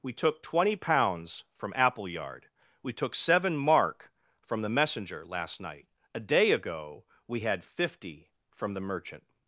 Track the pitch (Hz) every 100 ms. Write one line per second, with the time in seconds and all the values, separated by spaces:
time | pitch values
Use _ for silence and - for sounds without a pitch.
0 | 135 120 160 156 - 165 196 208 - 151
1 | 110 87 82 - - _ 104 104 127 -
2 | 98 85 69 64 _ _ _ _ 135 -
3 | 131 - - 175 185 151 143 156 87 -
4 | - _ _ _ - 113 107 123 151 123
5 | 90 82 82 90 82 - 90 73 _ _
6 | _ 117 110 151 220 131 98 82 76 73
7 | _ _ - 120 110 98 - - 170 -
8 | 92 76 _ _ _ - 104 95 95 92
9 | - - _ _